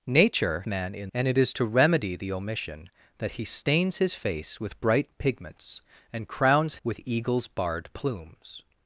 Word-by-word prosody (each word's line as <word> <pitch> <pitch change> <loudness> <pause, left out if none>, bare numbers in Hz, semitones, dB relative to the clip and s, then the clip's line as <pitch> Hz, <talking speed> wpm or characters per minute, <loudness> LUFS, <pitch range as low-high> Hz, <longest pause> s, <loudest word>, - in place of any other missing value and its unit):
Nature 135 - +4
man 95 -2 -4
in 100 -2 -10
and 125 +1 0
it 130 0 +1
is 130 -1 +5
to 125 - 0
remedy 125 - +4
the 95 +1 -7
omission 95 -5 -6 0.3
that - - -4
he - - -7
stains 175 +5 +2
his 185 -1 +2
face 80 -4 -5
with - - -8
bright - - +3
pigments - - -4 0.3
and 115 -2 -7
crowns 145 +3 +3
with 115 -3 -4
eagles' 120 0 -1
barred 85 -5 -4
plumes. 115 - -8
115 Hz, 165 wpm, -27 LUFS, 95-135 Hz, 0.3 s, is